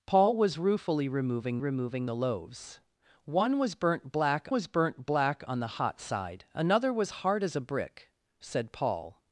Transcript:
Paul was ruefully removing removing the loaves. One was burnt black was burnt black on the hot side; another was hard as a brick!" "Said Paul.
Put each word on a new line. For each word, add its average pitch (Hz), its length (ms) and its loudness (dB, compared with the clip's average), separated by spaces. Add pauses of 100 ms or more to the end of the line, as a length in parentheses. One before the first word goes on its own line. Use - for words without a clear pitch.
Paul 196 300 6
was 208 220 2
ruefully 165 500 2
removing 123 520 0
removing 127 500 -2
the 117 100 -2
loaves. 117 640 -4 (440)
One 214 340 0
was 247 160 0
burnt 170 380 0
black 151 380 0
was 233 160 0
burnt 160 400 -2
black 143 400 0
on 127 140 -2
the 117 60 -2
hot 113 340 -4
side; 95 440 -6 (100)
another 214 380 2
was 220 180 0
hard 196 320 -2
as 175 140 -2
a 143 40 0
brick!" 120 500 -6 (300)
"Said - 320 -4
Paul. 90 460 -4 (120)